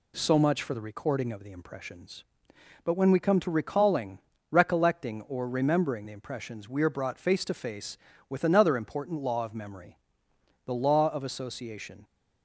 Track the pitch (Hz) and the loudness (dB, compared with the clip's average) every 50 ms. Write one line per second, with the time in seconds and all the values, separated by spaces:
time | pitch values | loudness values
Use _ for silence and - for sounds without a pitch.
0 | _ _ - - - - 160 151 151 147 139 - - - 139 117 107 110 - - | _ _ -10 -6 2 4 4 6 6 4 2 0 -4 -6 -6 -6 -6 -10 -12 -4
1 | - 156 139 135 127 120 113 101 101 104 95 90 85 - - 98 - - 95 87 | -2 -2 0 0 -2 -4 -6 -8 -12 -14 -16 -16 -14 -14 -16 -14 -14 -16 -16 -16
2 | 90 - - - - _ _ _ _ _ _ _ - - - _ _ 165 170 185 | -18 -18 -20 -20 -20 _ _ _ _ _ _ _ -20 -20 -20 _ _ -4 0 4
3 | 190 190 185 180 - 202 196 185 - 185 160 156 143 - - 202 208 208 185 135 | 6 6 6 6 4 4 2 2 2 2 -2 -2 -2 0 2 4 4 4 4 2
4 | 107 95 98 - _ _ _ _ _ _ 147 170 175 - 180 170 165 170 165 _ | -2 -6 -12 -16 _ _ _ _ _ _ 4 4 4 4 2 4 4 2 2 _
5 | - 120 107 107 107 - 139 127 123 123 123 127 131 139 160 185 180 147 120 107 | -8 -8 -8 -8 -8 -8 -6 -6 -4 -4 -2 0 2 2 2 2 2 0 -2 -4
6 | 104 107 107 101 - - 139 113 - - 123 107 98 107 127 143 156 156 131 139 | -8 -12 -14 -16 -12 -10 -10 -10 -10 -12 -14 -14 -12 -6 -2 0 0 0 0 -2
7 | 135 131 120 - - 180 190 185 - - 170 - - 120 107 101 - - - _ | -4 -4 -6 -2 0 0 0 0 0 -6 -8 -6 -6 -8 -8 -8 -12 -14 -16 _
8 | _ - - _ _ _ 139 143 - 165 170 202 214 170 139 120 110 - - 147 | _ -20 -20 _ _ _ -6 -2 2 6 6 6 6 6 4 0 -4 -6 -8 -8
9 | 143 175 170 151 139 127 120 120 117 110 107 110 104 101 101 95 82 90 - _ | -6 -6 -8 -4 -2 -2 -2 -2 -4 -6 -8 -10 -10 -10 -12 -14 -16 -18 -20 _
10 | _ _ _ _ _ _ _ _ _ _ _ _ _ - 123 120 127 143 147 156 | _ _ _ _ _ _ _ _ _ _ _ _ _ -6 -4 0 2 4 4 4
11 | 156 156 151 143 135 131 - - 131 123 - - 123 113 110 101 - - 98 98 | 4 2 0 -4 -6 -6 -8 -8 -10 -10 -10 -10 -12 -12 -10 -12 -12 -14 -16 -18
12 | 104 _ _ _ _ _ _ _ | -20 _ _ _ _ _ _ _